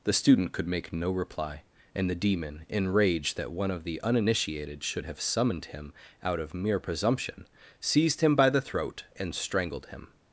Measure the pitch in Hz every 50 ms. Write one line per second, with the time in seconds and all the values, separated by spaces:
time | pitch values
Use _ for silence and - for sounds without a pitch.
0 | _ 104 101 - - 143 135 101 92 85 - - 87 90 90 87 - - - 82
1 | 85 90 92 92 90 - - - 78 76 73 76 - _ _ _ - _ _ -
2 | 98 90 90 87 95 101 98 85 80 73 73 78 78 - - 104 95 92 92 104
3 | 104 95 85 80 73 - - - 78 62 80 87 98 95 92 85 82 87 82 -
4 | - 113 120 120 104 110 113 - - - 78 76 73 71 73 73 - - - -
5 | 71 78 76 - - - - 113 127 123 92 78 - - - 73 73 73 - -
6 | - - - _ - 90 90 82 78 76 85 90 95 107 104 92 - - 85 80
7 | 101 113 131 131 - - - - - _ _ - - - - _ - - - 147
8 | 160 160 - - 160 156 147 - 135 135 131 135 - - - 87 78 65 - -
9 | - - _ - 95 87 82 - - - - 95 90 82 71 69 - - - 71
10 | 65 - _ _ _ _